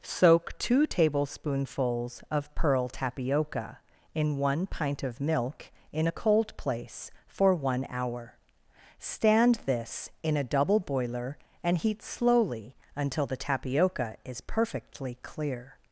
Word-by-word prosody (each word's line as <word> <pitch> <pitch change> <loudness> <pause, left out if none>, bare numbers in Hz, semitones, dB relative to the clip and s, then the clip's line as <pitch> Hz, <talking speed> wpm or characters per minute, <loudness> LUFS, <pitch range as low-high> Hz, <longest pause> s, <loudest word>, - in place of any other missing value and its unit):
Soak 165 -1 +5
two 275 +5 +4
tablespoonfuls 135 - 0
of 150 -1 -2
pearl 130 -5 +2
tapioca 135 +4 -2 0.4
in 150 -2 +1
one 140 +5 +1
pint 145 -7 -3
of 130 0 -5
milk 140 -3 -2 0.2
in 160 +2 +1
a 165 - +3
cold 215 +4 +2
place 120 -3 -5 0.2
for 195 -1 +4
one 135 -5 -1
hour. 120 -2 -5 0.7
Stand 225 +2 +4
this 120 -4 -2
in 155 -2 +1
a 145 - +1
double 145 - +3
boiler 125 -3 -3 0.3
and 175 0 +3
heat 215 +4 -1
slowly 205 - +1 0.2
until 145 0 -1
the 130 - -4
tapioca 135 0 0
is 125 -2 -8
perfectly 140 - -4
clear. 135 -3 -6
140 Hz, 125 wpm, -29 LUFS, 125-165 Hz, 0.7 s, Soak